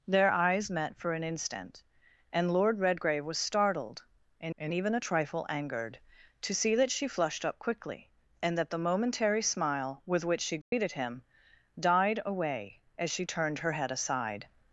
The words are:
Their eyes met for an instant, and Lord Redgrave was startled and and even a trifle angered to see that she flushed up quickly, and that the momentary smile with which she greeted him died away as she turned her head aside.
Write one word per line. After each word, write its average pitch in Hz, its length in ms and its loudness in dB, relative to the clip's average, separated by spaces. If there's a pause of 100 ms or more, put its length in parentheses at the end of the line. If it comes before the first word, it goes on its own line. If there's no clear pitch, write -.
Their 190 240 6
eyes 185 400 2
met 160 260 -2
for 170 160 -2
an 160 100 -2
instant, 156 600 -6 (500)
and 175 180 2
Lord 202 280 4
Redgrave 175 440 2
was 156 140 -6
startled 175 680 0 (360)
and 165 180 -6
and 156 180 -4
even 185 200 0
a 233 80 0
trifle 165 480 0
angered 135 480 -4 (440)
to - 120 -4
see 220 220 2
that 254 160 4
she - 160 -2
flushed 170 380 -2
up - 120 -2
quickly, - 540 -6 (300)
and 170 160 0
that 165 120 0
the 165 100 -2
momentary 214 640 2
smile 139 600 -2
with 175 200 0
which 170 160 2
she - 160 -4
greeted 208 340 -2
him 123 320 -4 (560)
died 185 460 4
away 151 560 -2 (160)
as 170 140 -2
she 185 140 -2
turned 151 340 -2
her 165 120 0
head 143 220 -2
aside. 117 560 -4 (240)